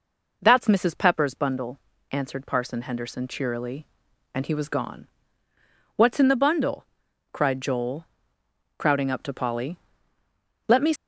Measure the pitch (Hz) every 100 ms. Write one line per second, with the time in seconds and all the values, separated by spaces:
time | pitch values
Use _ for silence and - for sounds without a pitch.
0 | _ _ _ _ 190 254 - 202 180 -
1 | 185 170 143 - 139 131 120 143 _ _
2 | _ 143 135 139 - 131 123 120 131 120
3 | 120 - 127 - 127 120 123 139 - _
4 | _ _ _ 131 139 151 147 139 120 62
5 | - _ _ _ _ _ _ _ _ -
6 | 240 - 262 262 277 339 156 - _ _
7 | _ _ _ - 143 131 139 127 120 147
8 | - _ _ _ _ _ _ _ 156 143
9 | 135 131 - 131 123 117 135 175 _ _
10 | _ _ _ _ _ _ - 240 302 302